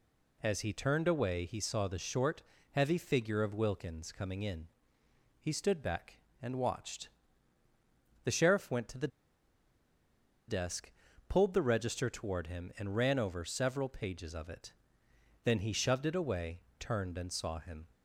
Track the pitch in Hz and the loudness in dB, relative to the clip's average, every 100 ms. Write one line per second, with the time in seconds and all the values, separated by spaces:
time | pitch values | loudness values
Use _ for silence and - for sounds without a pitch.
0 | _ _ _ _ 110 101 107 - 135 151 | _ _ _ _ -2 0 -2 0 2 2
1 | 165 160 98 87 87 110 - 113 98 90 | 2 4 2 2 -2 -4 -2 0 0 -2
2 | - 127 127 - - - _ - 139 175 | -2 2 0 0 -14 -20 _ 0 2 2
3 | - 139 110 107 107 104 110 95 90 80 | 2 0 2 0 0 2 2 2 -4 -8
4 | 82 - 95 95 104 85 80 _ _ _ | -10 -6 -4 -2 -4 -4 -10 _ _ _
5 | _ _ _ _ - 151 202 185 107 85 | _ _ _ _ -4 0 2 2 0 -4
6 | - - _ _ 123 127 120 - - - | -6 -20 _ _ -6 0 0 0 -8 -10
7 | - _ _ _ _ _ _ _ _ _ | -12 _ _ _ _ _ _ _ _ _
8 | _ _ - - 165 196 - 123 113 127 | _ _ -2 4 6 6 2 -4 -4 -6
9 | 143 _ _ _ _ _ _ _ _ _ | -6 _ _ _ _ _ _ _ _ _
10 | _ _ _ _ - 101 87 - - _ | _ _ _ _ -4 -2 -2 -4 -10 _
11 | - - _ 175 196 185 131 113 113 - | -20 -20 _ 4 6 4 4 4 2 0
12 | 123 - 104 92 78 87 87 - 101 101 | -2 -2 -2 -2 -2 -8 -8 -6 -2 2
13 | 127 139 101 87 82 - 131 131 135 - | 2 2 0 -2 -6 -2 -2 0 -4 -2
14 | 98 87 82 82 78 - - _ _ _ | -6 -4 -6 -8 -8 -12 -16 _ _ _
15 | _ _ _ _ - 110 107 101 - 131 | _ _ _ _ 2 2 2 0 2 2
16 | 151 180 165 90 85 87 _ _ - 110 | 0 0 0 -2 -2 -8 _ _ -4 -2
17 | 92 87 90 - 87 80 90 78 82 _ | -2 -4 -4 -4 -4 -4 -8 -12 -14 _